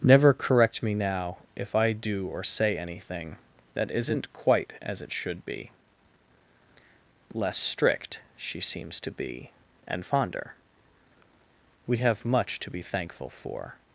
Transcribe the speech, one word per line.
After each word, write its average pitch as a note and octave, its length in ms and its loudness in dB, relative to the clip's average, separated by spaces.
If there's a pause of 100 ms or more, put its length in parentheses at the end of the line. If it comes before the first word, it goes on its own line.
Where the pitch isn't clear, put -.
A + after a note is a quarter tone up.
Never C#3 300 10
correct A#2+ 480 4
me G#2+ 140 0
now F#2+ 420 -2 (180)
if - 200 -6
I A2+ 160 4
do G#2+ 420 -4
or F2 100 -6
say G#2+ 360 0
anything E2+ 580 -8 (380)
that A2 180 -2
isn't A#2 400 -2
quite - 400 0 (100)
as F2+ 200 -8
it - 100 -10
should - 340 -6
be. - 280 -10 (1600)
Less G2+ 240 0
strict - 600 0 (180)
she - 240 -8
seems - 400 -6
to - 100 -6
be, C2 400 -8 (360)
and F#2 180 -6
fonder. - 520 -2 (1300)
We B2 120 2
have A#2+ 260 0
much A#2+ 360 0
to - 100 -8
be F2+ 120 -8
thankful E2+ 500 -8
for. - 440 -10 (180)